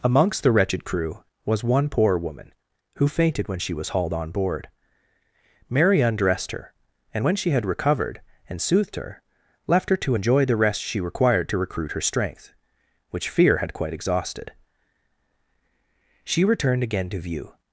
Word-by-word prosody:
Amongst 135 +11 +4
the 135 - +5
wretched 95 -4 +2
crew 80 -3 -5 0.2
was 110 0 0
one 130 +4 +2
poor 110 -9 +3
woman, 80 -4 -9 0.4
who 140 - +3
fainted 165 +1 0
when 95 -3 -5
she 90 - -3
was 75 -1 -5
hauled 90 -3 -1
on 80 -1 -5
board: 95 0 -3 1.0
Mary 155 +7 +5
undressed 105 -6 +1
her, - - -11 0.4
and 110 0 0
when 185 - +3
she 185 -3 -1
had 125 -6 +1
recovered, 140 - -1 0.3
and 85 - -8
soothed 195 - +2
her, - - -10 0.4
left 180 +2 +3
her 190 - +4
to 135 -8 -1
enjoy 125 +5 +3
the 120 -3 +2
rest 110 -1 +2
she 105 - -3
required 120 +8 +2
to 100 - -1
recruit 85 -4 -4
her - - -4
strength, - - -2 0.6
which - - -4
fear - - +5
had - - -4
quite - - -5
exhausted. - - -4 1.7
She 175 - +1
returned 135 - +2
again 100 -6 -2
to 95 -3 -5
view 85 -2 -8
110 Hz, 165 wpm, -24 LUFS, 95-140 Hz, 1.7 s, the